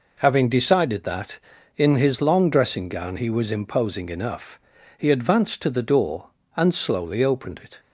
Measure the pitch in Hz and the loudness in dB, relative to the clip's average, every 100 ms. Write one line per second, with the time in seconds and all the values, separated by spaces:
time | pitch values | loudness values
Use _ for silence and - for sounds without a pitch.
0 | _ _ 143 135 127 127 - 185 156 104 | _ _ 2 4 2 2 4 2 2 -2
1 | - 90 104 - _ - _ - 147 139 | -6 -8 -10 -16 _ -20 _ 0 2 4
2 | 139 127 147 185 180 139 123 107 90 87 | 2 2 2 4 4 2 0 -4 -6 -8
3 | 87 92 117 113 107 107 101 131 110 92 | -8 -6 -2 -2 -2 -4 -2 -2 -2 -4
4 | 87 85 117 85 - - _ _ - _ | -8 -6 -6 -8 -14 -20 _ _ -20 _
5 | 147 135 117 220 214 - 160 123 117 139 | 0 0 2 2 0 -4 -4 -2 2 2
6 | 85 80 - _ _ - 175 165 - 95 | 2 -6 -12 _ _ 0 0 2 -2 -2
7 | 85 104 135 127 - 76 - - _ | -2 0 0 0 -6 -14 -18 -20 _